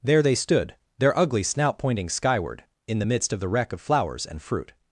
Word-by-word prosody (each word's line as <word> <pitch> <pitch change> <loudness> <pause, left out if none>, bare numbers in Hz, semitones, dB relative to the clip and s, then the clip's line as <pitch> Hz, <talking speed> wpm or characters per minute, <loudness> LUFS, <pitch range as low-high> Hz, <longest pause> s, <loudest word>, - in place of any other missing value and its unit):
There 150 +4 +6
they 140 -3 +4
stood, - - +1 0.2
their 140 +2 +4
ugly 140 - +2
snout 145 +9 +1
pointing 115 - -2
skyward - - -1 0.2
in 110 -1 -2
the 100 - -1
midst 120 +2 0
of 105 - -4
the 95 - -3
wreck 120 -1 -1
of 90 - -8
flowers - - 0
and 80 - -13
fruit. - - -6
120 Hz, 220 wpm, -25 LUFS, 100-140 Hz, 0.2 s, There